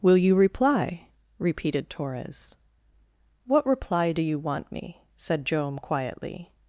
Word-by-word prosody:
"Will 185 -2 +8
you 190 +1 +5
reply?" 195 -1 +3 0.3
repeated 155 -4 -2
Torres. 130 - -8 0.9
"What 290 +2 +4
reply 175 -11 +1
do 165 0 -1
you 155 -2 -1
want 145 -1 -5
me?" 175 - -12 0.2
said 155 -5 -2
Joam 140 -2 -1
quietly. 175 +7 -6
170 Hz, 125 wpm, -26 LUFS, 145-190 Hz, 0.9 s, Will